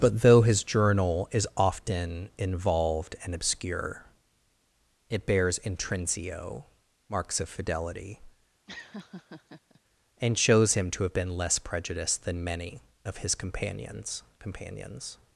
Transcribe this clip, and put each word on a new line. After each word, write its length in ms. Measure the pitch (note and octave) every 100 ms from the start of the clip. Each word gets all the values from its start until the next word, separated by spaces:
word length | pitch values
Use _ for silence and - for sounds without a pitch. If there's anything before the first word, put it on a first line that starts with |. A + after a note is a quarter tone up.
But 220 | B2 A2
though 180 | B2 A#2+
his 220 | A#2 G#2
journal 640 | - A#2 G#2 G2+ F2+ E2+ G2+
is 160 | A#2 G2
often 720 | - F#2+ - - F2+ E2+ E2+ F#2
involved 800 | - F#2+ F2+ F#2 E2 D#2+ D#2+ - -
and 120 | -
obscure, 680 | E2+ - - F2+ E2+ - - - _ _ _ _ _ _ _ _ _ _
it 160 | A2 -
bears 320 | G2 F2+ F2
intrinsio 1040 | A2 F2+ - F#2+ F2 - F2 E2 F2 - - _ _ _ _
marks 280 | G2 - -
of 120 | F#2
fidelity, 720 | - F#2 E2 E2+ F2+ F#2+ - - _ _ _ - - - G#3 - F#3 _ D#3+ _ D3+ _ _ _ _ _ _
and 180 | A#2+ A2+
shows 360 | - A2 A2
him 140 | A2 F#2
to 120 | -
have 100 | F#2
been 240 | - F2+ F2
less 220 | E2+ -
prejudiced 640 | - F2 F2 E2+ D#2+ -
than 220 | - F2
many 340 | F2 E2+ E2+ - - _
of 120 | G#2+ -
his 180 | -
companions 880 | - F#2 - G#2 G2+ - G#2 G#2 - - _
companions. 760 | G#2 F#2 F2+ G2+ G2 A#2+ - - _